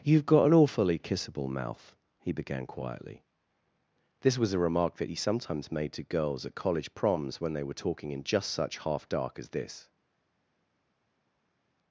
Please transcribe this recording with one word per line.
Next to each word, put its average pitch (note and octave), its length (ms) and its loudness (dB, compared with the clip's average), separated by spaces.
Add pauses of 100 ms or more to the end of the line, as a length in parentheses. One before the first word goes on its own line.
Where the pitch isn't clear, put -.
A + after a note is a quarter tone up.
"You've D3 220 6
got C#3 220 8
an D#3 60 8
awfully A#2 440 6
kissable - 500 -4
mouth," B1+ 480 -6 (260)
he F2+ 100 -4
began C#2+ 340 -6
quietly. A#1+ 560 -10 (1000)
This B2+ 160 4
was G#2 160 2
a F#2 40 2
remark E2+ 380 2
that D2 140 -4
he E2 60 -6
sometimes F#2 560 -4
made D2+ 220 -4
to - 100 -10
girls D2 420 -2
at - 80 -12
college E2 400 -2
proms D#2+ 480 -2
when D#2+ 100 -4
they D2 120 -4
were C#2 100 -8
talking D#2+ 380 -4
in C#2 120 -8
just - 280 -2
such - 260 -4
half D2+ 320 -6
dark C2+ 280 -4
as B1 120 -14
this. - 400 -10 (2000)